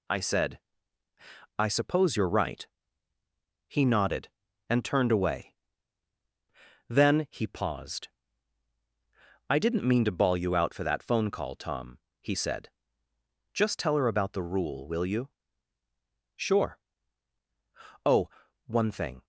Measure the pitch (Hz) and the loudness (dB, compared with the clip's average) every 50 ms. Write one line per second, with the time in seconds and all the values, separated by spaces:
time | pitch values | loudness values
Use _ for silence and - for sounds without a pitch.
0 | _ _ 95 98 92 - 101 92 80 69 - - _ _ _ _ _ _ _ _ | _ _ -4 -4 -2 0 0 0 0 0 -4 -12 _ _ _ _ _ _ _ _
1 | _ _ _ _ - - - - - _ _ - 107 104 - - 110 - - 185 | _ _ _ _ -20 -20 -20 -20 -20 _ _ -2 -2 0 0 -4 -4 0 2 2
2 | 190 165 - 104 98 87 92 107 87 65 - - - _ _ _ _ _ _ _ | 2 2 2 2 2 2 4 2 2 0 -4 -12 -16 _ _ _ _ _ _ _
3 | _ _ _ _ _ _ _ _ _ _ _ _ _ _ - 147 139 127 117 107 | _ _ _ _ _ _ _ _ _ _ _ _ _ _ 0 2 2 4 4 2
4 | 98 87 80 67 - - _ _ _ _ _ _ _ _ 120 123 117 - - 135 | 2 0 -2 -4 -6 -12 _ _ _ _ _ _ _ _ -2 -2 0 0 0 0
5 | 127 117 113 101 92 82 67 64 - - _ _ _ _ _ _ _ _ _ _ | 2 2 2 2 2 0 -2 -4 -10 -18 _ _ _ _ _ _ _ _ _ _
6 | _ _ _ _ _ _ _ _ _ _ _ - - - - _ _ _ 117 135 | _ _ _ _ _ _ _ _ _ _ _ -20 -20 -20 -20 _ _ _ 4 4
7 | 143 143 147 156 151 _ - - 113 - - - 101 82 73 67 69 71 - - | 6 6 6 2 0 _ -4 -6 -6 -6 -4 -4 -4 -4 -4 -6 -10 -12 -12 -12
8 | - - _ _ _ _ _ _ _ _ _ _ _ _ _ _ _ _ _ _ | -12 -14 _ _ _ _ _ _ _ _ _ _ _ _ _ _ _ _ _ _
9 | _ _ _ _ - - - _ _ _ 131 156 170 233 233 202 85 127 127 123 | _ _ _ _ -20 -20 -20 _ _ _ 0 2 2 0 0 0 2 2 2 4
10 | 113 104 90 80 104 92 90 90 87 90 90 87 85 - - - 87 78 73 - | 2 0 2 2 2 2 2 0 0 0 0 0 0 -2 -4 -6 -4 -4 -4 -4
11 | - - 120 113 110 104 - - 76 64 69 _ - 87 73 65 64 62 62 _ | -2 -2 0 0 0 -2 -4 -6 -8 -10 -10 _ -8 -8 -8 -8 -8 -12 -18 _
12 | _ _ _ _ _ - 98 - - 82 64 53 - - _ _ _ _ _ _ | _ _ _ _ _ -6 -6 -4 -4 -6 -6 -6 -10 -18 _ _ _ _ _ _
13 | _ _ _ _ _ _ _ _ _ _ _ - 196 214 - - - 160 147 147 | _ _ _ _ _ _ _ _ _ _ _ -2 -2 -2 -2 -4 -2 0 0 2
14 | 135 117 101 104 98 95 - 98 87 85 92 98 87 76 67 67 69 76 82 85 | 0 0 0 0 -2 -2 -4 -6 -6 -2 0 0 0 -2 -4 -8 -6 -4 -2 -2
15 | 90 92 101 113 135 - _ _ _ _ _ _ _ _ _ _ _ _ _ _ | -2 0 -2 -4 -4 -6 _ _ _ _ _ _ _ _ _ _ _ _ _ _
16 | _ _ _ _ _ _ _ - - - 190 202 151 - - _ _ _ _ _ | _ _ _ _ _ _ _ -12 -4 0 0 0 0 -2 -6 _ _ _ _ _
17 | _ _ _ _ _ _ _ _ _ _ _ _ _ _ _ - - - - - | _ _ _ _ _ _ _ _ _ _ _ _ _ _ _ -20 -20 -20 -20 -4
18 | _ 151 131 110 90 - - - _ _ _ _ _ - 113 117 113 110 98 - | _ 4 4 4 2 0 -10 -20 _ _ _ _ _ -2 0 0 0 0 -2 -4
19 | 90 67 64 62 _ | -6 -6 -6 -12 _